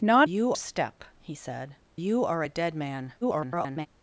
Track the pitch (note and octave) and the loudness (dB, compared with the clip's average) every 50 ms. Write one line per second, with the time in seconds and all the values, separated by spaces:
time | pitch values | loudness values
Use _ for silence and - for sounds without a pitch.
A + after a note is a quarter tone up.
0 | A3 G#3 A3+ B3+ D4 D#4 F3 G#3 A3+ B3 - - - - - - C#3+ A2 - _ | 6 6 8 8 6 6 4 2 2 2 0 -2 -6 -6 -2 -2 -2 -2 -4 _
1 | - - - - - - D3+ - - - B2 B2 C3 C#3+ C#3 _ _ _ _ - | -20 -20 -20 -18 -12 -12 -12 -10 -10 -10 -10 -8 -10 -12 -14 _ _ _ _ -6
2 | E3+ G3 A3 B3 B3 - E3 E3 D#3 C#3+ - - E3+ E3+ D#3 D#3 D3 C#3 C3+ C3+ | -2 0 2 2 2 2 0 0 -2 -2 -2 -2 -2 -2 -2 -4 -6 -4 -6 -8
3 | C3 C3 - _ A#3+ B3 - D3+ D3+ C3 - F3 E3 C#3 C3+ D3+ D3+ _ _ _ | -10 -10 -8 _ -2 0 0 0 -2 -2 -2 -2 -2 -2 -4 -8 -8 _ _ _